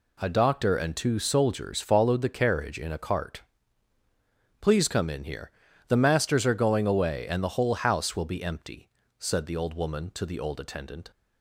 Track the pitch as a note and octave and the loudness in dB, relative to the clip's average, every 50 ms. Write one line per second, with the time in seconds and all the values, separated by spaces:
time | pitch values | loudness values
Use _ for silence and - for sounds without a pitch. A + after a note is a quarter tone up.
0 | _ _ _ - G2 F#2+ E2+ A2 A#2 C3+ C#3 - - G2+ F#2 C2 E2 E2 D#2+ - | _ _ _ -6 -6 0 2 4 4 4 2 2 0 0 2 2 0 -4 -4 -2
1 | - B2 A#2 G#2+ - - - C#3 C#3 B2+ F#2 - - G1+ - - - - G#2+ G#2 | -2 0 0 0 -2 0 2 2 2 2 0 -4 -8 -8 -8 -8 0 4 4 6
2 | A2+ A#2+ B2 B2+ B2 B2 - - B2 A#2+ F#2 D2+ C#2+ C#2+ D2+ - C#2+ E2 D#2 D2+ | 6 4 2 0 0 -4 0 0 2 2 2 0 -2 -8 -10 -8 -6 -6 -6 -8
3 | - - G#2 D#2+ - - - - _ _ _ _ _ _ _ _ _ _ _ _ | -2 -2 -2 -2 -2 -8 -14 -20 _ _ _ _ _ _ _ _ _ _ _ _
4 | _ _ _ _ _ _ _ _ _ _ _ _ - G3 A3 G#3 D#3+ - - A#2 | _ _ _ _ _ _ _ _ _ _ _ _ 4 4 4 4 4 2 0 0
5 | F2 D#2+ D2 C2+ C#2+ D2+ C#2 G#1+ - - _ _ _ _ _ _ _ _ B2 A#2+ | 0 0 -4 -8 -8 -10 -10 -10 -12 -16 _ _ _ _ _ _ _ _ 4 4
6 | B2+ C#3 D#3 D3+ - - D3+ C3 A2 B2+ A#2 G#2 A#2+ A2 G#2+ G#2+ G#2+ G2+ G2 G2 | 6 6 4 4 2 2 0 2 2 2 2 4 2 2 4 4 2 2 4 4
7 | F2+ E2 D2 B1+ A#1 - E2+ F#2 F#2+ F2+ - - B2 A#2+ A#2 - - - G#2+ D#2+ | 2 2 0 -4 -4 -4 -2 -2 -2 -2 0 0 0 0 0 0 2 0 0 2
8 | - - - G2 E2 D#2 F#2 - - F2 E2 D#2 _ - A#1+ - - _ _ _ | -2 -4 -4 -4 -4 -2 -4 -4 -4 -4 -6 -6 _ -14 -16 -16 -18 _ _ _
9 | _ _ _ _ - - - F2 D2+ D#2+ E2 E2 E2 E2 D#2+ E2+ E2 D#2+ D2+ D2+ | _ _ _ _ -6 -2 -2 -2 -2 -2 -4 -4 -4 -4 -2 -4 -4 -4 -4 -6
10 | D#2+ F#2+ _ - G2+ E2 F2 A#1+ C2 D2+ D2 B1 - - - D2 C#2+ - C2+ D#2+ | -8 -8 _ -8 -6 -6 -6 -6 -4 -6 -6 -8 -10 -10 -12 -12 -12 -10 -14 -14
11 | - - _ _ _ _ _ _ | -14 -18 _ _ _ _ _ _